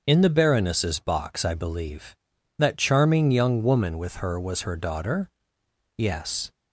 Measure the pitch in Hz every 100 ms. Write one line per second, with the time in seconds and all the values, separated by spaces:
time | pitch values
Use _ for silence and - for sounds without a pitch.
0 | - 160 185 156 156 123 90 85 87 78
1 | - 80 85 - 87 82 85 82 80 73
2 | - _ _ _ _ - 147 - - 139
3 | 151 160 147 123 123 120 113 131 90 82
4 | 87 - 92 87 92 90 - 82 85 78
5 | 90 175 190 _ _ _ _ _ _ -
6 | 110 82 - - - _ _